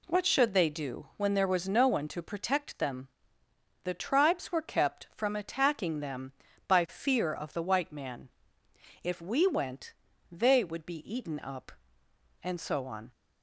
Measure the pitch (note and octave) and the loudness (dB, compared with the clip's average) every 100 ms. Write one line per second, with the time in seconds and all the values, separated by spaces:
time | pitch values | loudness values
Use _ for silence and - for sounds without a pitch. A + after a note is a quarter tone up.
0 | - E4+ - - A#3 F#3+ D#3+ D3+ C#3+ A#2 | 2 0 2 4 4 4 2 0 -4 -4
1 | D3 - G3+ G3+ F#3+ F#3 F#3 G#3 C4 E3+ | -10 -2 2 4 4 2 2 4 4 2
2 | D3 F3 E3 G3+ - C#4+ - - D3+ B2+ | -2 -6 -6 -8 -2 -2 -2 -4 -2 -2
3 | C3 _ _ _ _ _ _ _ F#3 - | -12 _ _ _ _ _ _ _ -8 -6
4 | - C#4 D4+ F4 - E4 - - - - | 0 4 4 2 -2 -4 -2 0 0 -2
5 | - - G#3 G#3 G3+ - C#4 D4 E3+ D3+ | -20 -6 -4 -4 -8 0 0 2 -2 -2
6 | D3 B2+ C3 _ _ _ - F#3 F3 - | -4 -6 -8 _ _ _ 2 2 2 -4
7 | - C4 E3 - D3+ E3+ E3+ F#3 F3 D3 | 0 2 2 -2 -6 -6 0 0 0 -8
8 | C3+ B2 C3 _ _ _ _ _ - - | -8 -10 -14 _ _ _ _ _ -20 -8
9 | F3 F3 E3+ B3+ F#4 A#3 C3 B2+ - _ | -6 -4 -2 2 2 2 -2 -6 -14 _
10 | _ _ _ E3+ A#3+ C4 F3 E3 D#3 E3 | _ _ _ 0 4 4 2 -4 -6 -8
11 | - A#3+ F3 D3+ - C3+ - - _ _ | -6 -6 -4 -6 -6 -10 -12 -20 _ _
12 | _ _ _ _ F3+ F3 - D3+ C3 G#2+ | _ _ _ _ -6 -6 -2 -2 -2 -8
13 | A#2+ _ _ _ | -10 _ _ _